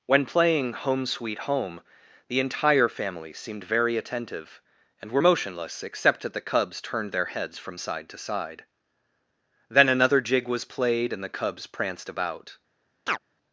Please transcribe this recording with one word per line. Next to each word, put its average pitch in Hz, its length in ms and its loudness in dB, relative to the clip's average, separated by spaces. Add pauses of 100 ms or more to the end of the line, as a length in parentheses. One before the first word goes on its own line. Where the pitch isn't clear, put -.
When 135 200 4
playing 156 480 2
'Home, 131 320 0
Sweet 113 340 -6
Home,' 101 420 -2 (460)
the 127 120 0
entire 131 500 4
family 87 440 -6
seemed 107 300 -8
very 117 340 2
attentive, 107 640 -6 (400)
and 107 100 -10
were 131 100 4
motionless 95 640 2
except - 400 2
that 117 100 -6
the 107 80 -4
cubs 104 400 -2
turned 107 300 -6
their 92 160 0
heads 82 320 -6
from 90 200 -10
side 80 320 -8
to 98 80 -16
side. 82 480 -8 (1040)
Then 135 200 6
another 131 320 4
jig 120 260 0
was 120 180 -2
played 120 460 0
and 98 120 -6
the 95 60 -8
cubs 95 380 -4
pranced 95 420 -6
about." 85 480 -6 (960)